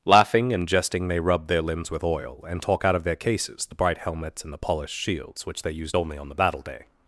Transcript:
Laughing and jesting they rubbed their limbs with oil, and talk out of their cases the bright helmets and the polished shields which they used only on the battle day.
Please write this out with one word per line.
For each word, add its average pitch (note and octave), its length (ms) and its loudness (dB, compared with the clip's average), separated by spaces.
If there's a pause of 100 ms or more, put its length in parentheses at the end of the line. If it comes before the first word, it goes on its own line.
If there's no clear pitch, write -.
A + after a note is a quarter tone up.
Laughing A2 460 8
and F2+ 160 0
jesting F2+ 400 2
they F2 120 0
rubbed E2 280 2
their E2+ 140 2
limbs E2 300 -4
with D#2+ 120 -4
oil, D#2 460 -4
and F2+ 120 -6
talk F#2+ 220 0
out F#2+ 120 4
of E2+ 80 -2
their E2 120 0
cases - 520 -4
the - 80 -18
bright F2 240 0
helmets D#2+ 440 -8
and D#2+ 80 -12
the D2 60 -12
polished D2+ 380 -4
shields - 500 -6
which - 160 -10
they E2+ 100 -6
used D#2+ 260 -4
only D#2+ 220 0
on C#2+ 120 -12
the C#2+ 60 -14
battle D#2 260 2
day. B1+ 240 -14 (220)